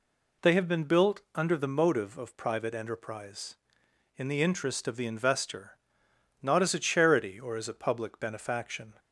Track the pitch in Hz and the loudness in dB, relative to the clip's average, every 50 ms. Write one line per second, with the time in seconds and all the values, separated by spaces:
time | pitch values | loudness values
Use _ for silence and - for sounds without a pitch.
0 | _ _ _ _ _ _ _ _ - 175 170 190 185 165 175 165 156 143 165 170 | _ _ _ _ _ _ _ _ 4 4 6 6 2 2 -2 -2 2 4 6 6
1 | 185 208 202 - _ _ _ 160 156 165 175 147 139 135 135 147 160 175 147 120 | 6 6 2 -4 _ _ _ -4 0 0 0 0 0 -2 2 2 2 4 2 0
2 | 101 101 113 - 123 110 _ - - 120 113 110 110 113 117 113 110 113 117 - | -2 -4 -8 -12 -14 -14 _ -6 -4 -4 -2 -2 -4 -4 -6 -6 -8 -8 -10 -10
3 | - - 110 107 104 101 101 - - - - _ _ _ _ _ _ _ _ _ | -10 -12 -12 -12 -12 -14 -14 -14 -14 -14 -16 _ _ _ _ _ _ _ _ _
4 | _ _ _ - 131 135 147 143 151 175 185 - - 135 123 - - 139 113 120 | _ _ _ -8 -6 -4 0 2 2 2 0 0 -4 -4 -4 -2 -6 -6 -4 -4
5 | 123 113 113 110 117 131 135 - - - - 95 98 - - _ _ _ _ _ | -4 -4 -4 2 2 2 2 2 -2 -8 -10 -14 -14 -18 -20 _ _ _ _ _
6 | _ _ _ _ _ _ _ _ - 135 147 175 190 170 - 160 - - - 175 | _ _ _ _ _ _ _ _ 0 2 4 4 4 2 0 -2 -2 0 2 4
7 | 165 165 156 120 98 98 95 104 131 123 113 113 107 113 110 _ - 135 120 117 | 6 6 6 4 2 -4 -12 -12 -10 -8 -8 -6 -6 -8 -10 _ -2 -2 -2 -2
8 | 113 101 - _ - 110 110 107 - - 120 120 117 - - - 120 110 104 _ | -6 -10 -8 _ -8 -8 -8 -8 -6 -4 -4 -4 -6 -8 -12 -14 -14 -18 -20 _
9 | _ _ | _ _